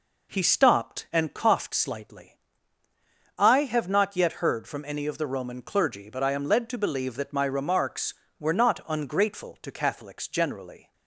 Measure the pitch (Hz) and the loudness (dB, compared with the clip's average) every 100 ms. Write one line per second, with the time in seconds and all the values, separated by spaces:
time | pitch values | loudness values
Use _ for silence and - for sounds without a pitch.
0 | _ _ _ 190 175 - 269 135 - - | _ _ _ -2 0 6 6 6 0 -14
1 | - 165 160 - 226 175 - - - 110 | -2 -2 0 0 2 2 0 -6 -4 -6
2 | 107 98 87 _ _ _ _ _ _ _ | -10 -18 -20 _ _ _ _ _ _ _
3 | _ _ _ - 208 262 277 233 180 202 | _ _ _ 2 6 6 4 0 2 2
4 | 196 175 170 - 165 117 101 147 147 147 | 2 2 0 2 0 0 -4 -8 -6 -4
5 | 147 135 147 131 123 123 - 202 156 101 | -4 -2 -2 -2 -4 -8 -2 0 0 -2
6 | 101 127 135 139 143 226 233 233 196 135 | -8 -2 0 0 2 0 0 -2 -2 0
7 | 127 120 139 139 139 135 147 180 135 - | -2 -4 -4 0 0 0 0 0 0 -4
8 | - - _ _ 151 180 240 180 - 156 | -10 -10 _ _ -2 2 2 0 -4 -4
9 | 139 151 208 - 98 - - - 147 - | -2 0 0 -2 -14 -12 -14 -2 -2 -2
10 | 104 - - 165 160 101 92 85 _ _ | -16 -12 -6 -2 -2 -4 -12 -16 _ _